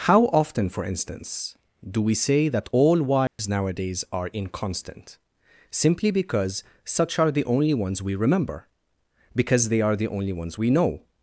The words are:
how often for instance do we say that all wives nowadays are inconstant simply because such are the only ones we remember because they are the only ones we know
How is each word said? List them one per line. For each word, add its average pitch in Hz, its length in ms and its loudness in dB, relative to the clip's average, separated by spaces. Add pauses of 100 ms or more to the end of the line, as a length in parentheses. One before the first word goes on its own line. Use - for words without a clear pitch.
how 208 280 6
often 135 360 0
for 90 140 -6
instance - 720 -8 (320)
do 101 140 -2
we 107 140 2
say 147 340 2
that 117 200 -2
all 156 320 4
wives 131 460 0
nowadays 95 640 -2
are 90 220 -4
inconstant - 800 -8 (540)
simply 175 400 2
because 113 520 -2 (220)
such - 340 -2
are 160 140 4
the 139 140 -2
only 143 260 2
ones 98 300 -2
we 98 120 -2
remember 117 540 0 (680)
because 120 360 2
they 113 100 2
are 107 160 2
the 104 120 -2
only 98 260 -4
ones 85 260 -8
we 113 100 0
know 131 360 2 (180)